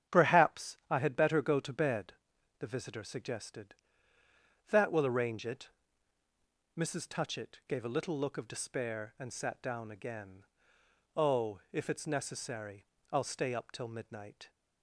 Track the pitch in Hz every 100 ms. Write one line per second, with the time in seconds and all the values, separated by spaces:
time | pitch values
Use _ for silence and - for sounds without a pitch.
0 | _ 185 143 175 156 - - - _ 143
1 | 147 123 156 156 156 143 139 123 151 113
2 | 95 _ _ _ _ _ - 123 - 110
3 | 101 131 120 113 - 113 101 - _ _
4 | _ _ _ _ _ _ - 214 196 165
5 | 139 123 120 110 117 123 - _ _ _
6 | _ _ _ _ _ _ _ - 165 170
7 | - - 151 - 113 - - 135 117 139
8 | 160 147 139 - 113 117 - 139 117 110
9 | 107 - 127 - 131 - 131 120 110 104
10 | 123 113 98 95 - _ _ _ _ _
11 | _ - 151 127 113 98 _ 147 - -
12 | 160 143 - 131 - 113 104 101 _ _
13 | _ 143 - - 135 120 - - 117 113
14 | - 110 104 - - _ _ _